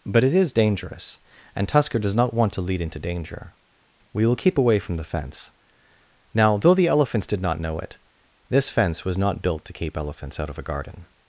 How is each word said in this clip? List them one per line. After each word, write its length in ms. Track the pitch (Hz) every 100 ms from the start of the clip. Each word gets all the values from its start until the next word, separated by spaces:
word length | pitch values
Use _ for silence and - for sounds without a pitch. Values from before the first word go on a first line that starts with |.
But 180 | 104 113
it 100 | 127
is 200 | 180 175
dangerous, 640 | - 107 101 - - - - _ - -
and 120 | - 101
Tusker 320 | 147 143 113
does 160 | 104
not 180 | 107 123
want 200 | 113 107
to 80 | -
lead 200 | 90 92
into 160 | 82 -
danger. 560 | 87 87 82 - - _ _ _ _ _ _
We 140 | -
will 100 | 113
keep 220 | 123 185 151
away 200 | 123 104
from 200 | - 82
the 80 |
fence." 460 | 82 82 71 - - _ _ _ _ _ _ _ _
Now, 240 | 113 110 104
though 180 | 160
the 120 | 185 170
elephants 380 | 151 135 110
did 160 | - 95
not 180 | 92 80
know 200 | 82 80
it, 180 | - - _ _ _ _ _
this 200 | 135 -
fence 360 | - 95 80
was 120 | 95 90
not 240 | 98 92
built 240 | 90 78
to 80 | -
keep 240 | - 80 78
elephants 420 | 73 - 69 -
out 100 | 76
of 100 | 71
a 40 |
garden. 420 | 71 71 - - 85 _